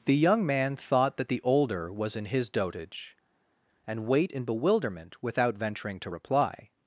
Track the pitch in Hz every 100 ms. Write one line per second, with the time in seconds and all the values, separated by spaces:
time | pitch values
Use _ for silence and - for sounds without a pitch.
0 | - 143 165 226 170 139 135 139 - 131
1 | 135 - 131 123 127 139 135 92 82 104
2 | 107 110 104 131 123 110 95 87 80 -
3 | - _ _ _ _ _ _ _ - 110
4 | 110 135 185 131 123 113 151 220 131 87
5 | 82 - 123 - 123 107 110 104 107 95
6 | - 85 - 135 120 - - _